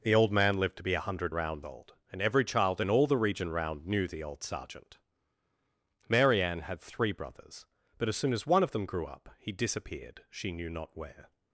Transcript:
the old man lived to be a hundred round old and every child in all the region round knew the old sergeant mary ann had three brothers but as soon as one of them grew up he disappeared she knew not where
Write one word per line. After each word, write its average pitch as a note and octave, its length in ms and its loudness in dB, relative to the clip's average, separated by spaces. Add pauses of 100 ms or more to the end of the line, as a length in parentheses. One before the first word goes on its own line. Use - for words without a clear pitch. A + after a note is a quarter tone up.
the A2 140 4
old A2 160 6
man G2+ 260 4
lived F#2+ 200 0
to F#2 60 -14
be F2+ 100 0
a E2+ 60 2
hundred E2+ 360 -4
round D#2+ 360 -4
old C2+ 300 -14 (180)
and F#2+ 100 -8
every A2 220 2
child G2 380 2
in F#2+ 80 2
all B2 160 6
the C#3 120 0
region G2+ 320 0
round D#2+ 360 -4
knew F#2+ 220 0
the D#2 160 -8
old D2 200 -10
sergeant - 540 -12 (1120)
mary A#2+ 340 6
ann F2 200 -2
had F2+ 200 -8
three A2 300 -2
brothers - 560 -12 (320)
but A2 100 0
as - 80 -4
soon C3+ 160 0
as A2 140 -4
one F#3 160 4
of D3+ 80 -2
them G#2 140 -4
grew E2+ 200 -4
up C#2+ 320 -16
he - 140 -10
disappeared F#2 800 -6
she G2 200 -8
knew E2+ 180 -6
not D#2+ 280 -10
where - 320 -14 (240)